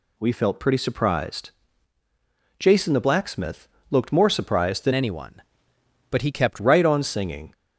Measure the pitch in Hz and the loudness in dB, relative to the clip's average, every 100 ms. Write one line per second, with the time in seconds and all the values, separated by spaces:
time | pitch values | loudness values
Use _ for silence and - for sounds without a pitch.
0 | _ _ 110 120 104 - 139 131 - - | _ _ -2 0 0 0 0 0 -2 -2
1 | 107 82 78 - - _ _ _ _ _ | 0 0 -4 -10 -16 _ _ _ _ _
2 | _ _ _ _ _ _ 185 202 - 135 | _ _ _ _ _ _ 4 4 2 0
3 | 135 165 - - 80 - _ _ _ 135 | 2 0 -2 -8 -8 -10 _ _ _ -2
4 | - 151 208 - - 95 90 104 135 135 | 0 2 2 0 -2 0 0 -2 -2 -2
5 | 123 82 60 - _ _ _ _ _ _ | -2 -6 -12 -20 _ _ _ _ _ _
6 | _ 123 143 - 123 - 104 165 165 147 | _ -4 -4 -2 -2 0 2 4 4 0
7 | 139 107 92 73 78 _ _ | -2 -4 -6 -6 -14 _ _